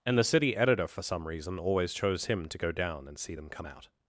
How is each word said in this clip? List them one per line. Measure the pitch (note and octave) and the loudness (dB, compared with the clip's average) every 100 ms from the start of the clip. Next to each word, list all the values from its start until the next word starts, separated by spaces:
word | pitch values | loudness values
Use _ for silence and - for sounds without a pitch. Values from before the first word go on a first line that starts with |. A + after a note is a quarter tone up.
And | - B2 | 4 4
the | |
city | A2+ D#3+ C#3+ G#2 | 6 4 4 4
editor | B2+ A2 E2 | 4 4 0
for | - | -4
some | - F2 D#2+ | -4 -4 -2
reason | D#2+ D#2 F#2 | -6 -6 -2
always | F2 F#2+ F2+ | 2 2 2
chose | - G2+ F#2 | 0 0 0
him | - G#2 D#2 | 0 -2 -2
to | - | -4
go | E2+ | -4
down | E2 F2+ D2+ C2+ | -2 -2 -4 -10
and | D2+ | -12
see | - | -10
them | D#2 D2+ | -10 -10
come | - | -12
out. | D#2+ C2+ - _ | -12 -14 -20 _